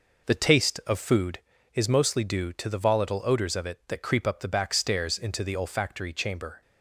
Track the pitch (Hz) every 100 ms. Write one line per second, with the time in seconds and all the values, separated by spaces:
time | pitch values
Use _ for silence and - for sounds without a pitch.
0 | _ _ - 113 - 147 - - - 104
1 | - 120 90 85 _ _ _ - 110 131
2 | 147 127 101 98 87 - 110 104 107 110
3 | 98 98 120 127 92 95 87 87 - -
4 | - 123 107 - 98 101 95 - - 95
5 | 85 - 110 - 98 92 92 - 98 -
6 | 90 - 107 90 82 - _ _